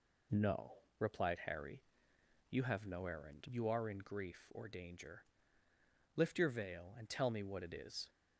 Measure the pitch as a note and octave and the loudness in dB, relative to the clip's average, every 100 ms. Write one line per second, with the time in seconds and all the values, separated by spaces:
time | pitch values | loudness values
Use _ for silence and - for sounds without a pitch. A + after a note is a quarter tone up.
0 | _ _ _ G#2 G#2 - A1 - _ _ | _ _ _ 4 6 2 -2 -14 _ _
1 | G#2+ - F2+ F2 - D#2 C#2+ B2 _ _ | 0 4 2 2 0 -2 -4 -10 _ _
2 | _ _ _ _ _ B2+ B2+ G2+ G2+ F2+ | _ _ _ _ _ 0 2 0 0 -2
3 | F#2 D#2+ D2 C#2+ - A#2+ A2+ A2+ A2 G2 | -2 -4 -8 -12 -4 0 2 2 0 -4
4 | - G2+ F#2 - - - A2+ F#2 F2 F2 | -4 -4 -4 -8 -12 -10 -8 -8 -8 -10
5 | C#2+ F2+ - _ _ _ _ _ _ _ | -12 -14 -18 _ _ _ _ _ _ _
6 | _ - E3 - E3 A#2+ F#2+ E2+ F2 A2 | _ 4 4 6 4 4 -2 -4 -8 -12
7 | A2 - C3 A2 G2 G2 F2 - B1+ - | -6 2 4 4 0 -2 -4 -6 -6 -8
8 | - _ _ | -8 _ _